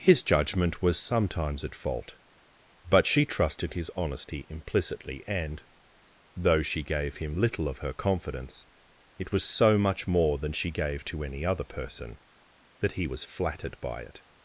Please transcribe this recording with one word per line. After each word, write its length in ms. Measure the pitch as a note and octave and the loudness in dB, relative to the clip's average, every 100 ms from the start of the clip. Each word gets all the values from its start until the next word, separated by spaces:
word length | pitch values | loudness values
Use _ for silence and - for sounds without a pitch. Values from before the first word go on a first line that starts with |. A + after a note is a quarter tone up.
His 200 | F#3+ F3 | 8 6
judgment 580 | - D#2 D2 F#2 F2 - | 6 4 4 2 2 4
was 160 | F2+ F2 | 2 2
sometimes 640 | - A#2 G2+ - D2+ D2 | 0 0 0 0 -2 -2
at 120 | D2 | -6
fault, 420 | - D2 B1 - - _ _ _ _ _ _ - | -4 -4 -4 -8 -20 _ _ _ _ _ _ 4
but 160 | F#2+ | 4
she 180 | - - | 6 2
trusted 520 | D3 - D#2+ - E2+ | 2 2 0 0 -4
his 160 | F2+ D#2+ | -4 -6
honesty 520 | - E2 C2 - D2 - | -4 -4 -4 -6 -8 -8
implicitly 760 | D#2 - G#2 - D2 - C2+ - | -12 0 0 0 -6 -8 -10 -4
and, 340 | G2 D#2 D2+ - _ _ _ _ _ _ | -4 -2 -6 -12 _ _ _ _ _ _
though 280 | - F2 D#2+ | 0 4 4
she 180 | D#2 D#2+ | 2 -4
gave 360 | C#2+ D2+ D2 - | -2 -2 -4 -4
him 200 | D2+ D#2 | -4 0
little 320 | A#2 - D2 | 0 0 -4
of 120 | C2 | -4
her 120 | C#2+ | -6
confidence, 720 | - G2 F#2 - C2 C2 - - _ _ _ _ - | -2 0 0 -2 -8 -10 -12 -16 _ _ _ _ -10
it 160 | F2+ | -2
was 100 | F#2+ | 0
so 340 | - - A2+ G#2+ | 0 4 6 6
much 300 | G2 F#2+ - | 2 0 2
more 300 | F2 D#2+ C#2+ | 4 4 2
than 160 | D2+ | -2
she 160 | D2+ E2+ | -4 -4
gave 340 | D#2 D2+ D2 | -2 -2 -4
to 180 | - D#2 | -6 -6
any 220 | C#2+ C#2 | -6 -4
other 200 | E2+ F#2 | -2 -2
person 520 | C2+ - B1+ - A#1+ A1 _ _ _ _ _ _ | -4 -8 -6 -8 -8 -12 _ _ _ _ _ _
that 120 | G2+ | -2
he 140 | - | 0
was 200 | D#2 C2 | -4 -4
flattered 520 | - - E2+ D2 C2+ - | -8 -2 -2 -2 -10 -6
by 220 | B1+ A#1 | -8 -8
it. 220 | A1+ - _ _ | -10 -18 _ _